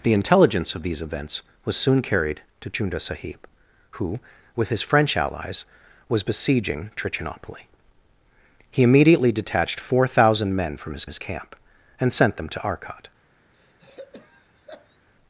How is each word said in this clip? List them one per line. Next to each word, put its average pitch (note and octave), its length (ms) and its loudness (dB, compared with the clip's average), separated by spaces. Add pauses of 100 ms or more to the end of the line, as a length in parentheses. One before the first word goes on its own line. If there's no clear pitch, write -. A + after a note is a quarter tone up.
The A#2 100 4
intelligence G#2+ 600 4
of F2+ 80 -8
these D#2+ 200 -4
events D2+ 420 -8 (200)
was - 140 -2
soon C3+ 240 2
carried D#2+ 400 -2 (200)
to - 80 -12
Chunda F2+ 300 -4
Sahib, - 460 -10 (460)
who, G2+ 280 -6 (360)
with A#2 140 -2
his G#2+ 120 0
French D3 340 2
allies, D2+ 500 -4 (440)
was A2 140 0
besieging G2+ 720 -2
Trichinopoly. - 760 -10 (1000)
He C3 120 2
immediately C3+ 480 6
detached G2+ 480 -2
four B2+ 280 0
thousand A2 480 4
men D#2+ 220 -4
from D#2+ 160 -10
his C#2+ 140 -4
his D2 120 -8
camp, - 380 -10 (440)
and B2+ 120 2
sent A2+ 240 4
them D#2+ 140 -8
to - 120 -8
Arcot. - 460 -8 (2250)